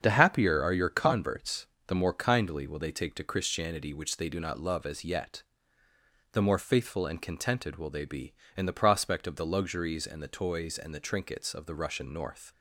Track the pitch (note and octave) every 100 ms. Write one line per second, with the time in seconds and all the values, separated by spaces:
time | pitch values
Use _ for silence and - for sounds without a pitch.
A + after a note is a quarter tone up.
0 | A2+ G#2+ F3 - G2 D2+ E2 F#2 F2+ -
1 | D#3+ A#2+ C#2+ - - - - _ - F#2
2 | F#2 - - A#2+ F#2 D2 C#2 D#2 D#2 -
3 | E2+ - - G2 - - E2 D#2+ C#2+ D2
4 | D2+ - E2 E2+ D#2 A1+ E2+ F2 D2+ D2
5 | E2 F2 - - _ _ _ _ _ _
6 | _ _ _ A2+ G2+ F#2+ - B2+ A2+ G2
7 | E2 F2 - E2 - B2 F2 D2+ D#2 D2
8 | D2 C#2+ B1 _ - - F#2 - G#2 G2+
9 | - F2 - D2+ E2 F#2 F#2+ F2+ E2 D#2+
10 | - D#2 C#2+ - F#2 E2+ E2 - D#2+ D2+
11 | - G2+ - - - - D#2 D#2 E2 -
12 | C2+ D#2 D#2 - - _